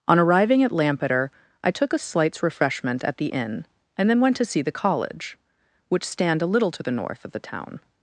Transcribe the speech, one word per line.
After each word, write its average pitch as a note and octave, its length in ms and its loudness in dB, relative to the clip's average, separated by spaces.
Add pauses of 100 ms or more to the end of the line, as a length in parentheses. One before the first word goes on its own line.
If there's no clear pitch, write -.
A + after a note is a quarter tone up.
On E3+ 120 6
arriving G3+ 440 4
at C4 80 2
Lampeter C#3 600 0 (320)
I F#3 80 2
took - 220 -2
a D#4+ 60 -2
slights - 420 0
refreshment C3 600 -2
at - 140 -4
the D3 100 -4
inn, A#2+ 420 -6 (300)
and G3+ 120 2
then A#3 120 4
went C4 160 2
to B3 80 -2
see D#3 180 -2
the D3+ 80 -2
college - 680 -4 (520)
which F3+ 160 -2
stand E3 380 0
a E3+ 40 0
little G3 240 2
to - 120 -14
the B2+ 80 -4
north - 340 -6
of - 80 -14
the - 60 -8
town. - 420 -12 (220)